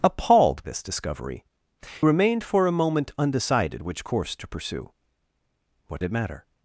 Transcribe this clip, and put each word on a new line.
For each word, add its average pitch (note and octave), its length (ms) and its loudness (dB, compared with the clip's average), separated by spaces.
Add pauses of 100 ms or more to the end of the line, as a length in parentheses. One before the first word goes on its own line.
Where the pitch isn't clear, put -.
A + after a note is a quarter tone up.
Appalled F#3 600 4
this - 200 -10
discovery, C2 640 -8 (560)
remained G3 420 4
for F#3+ 240 2
a F3 60 2
moment D#3 460 0
undecided C3 640 0
which E2+ 240 -8
course G#2+ 320 -4
to - 100 -16
pursue. - 440 -10 (960)
What D#2 160 -8
it F2+ 80 -2
matter? G#2 340 -6 (200)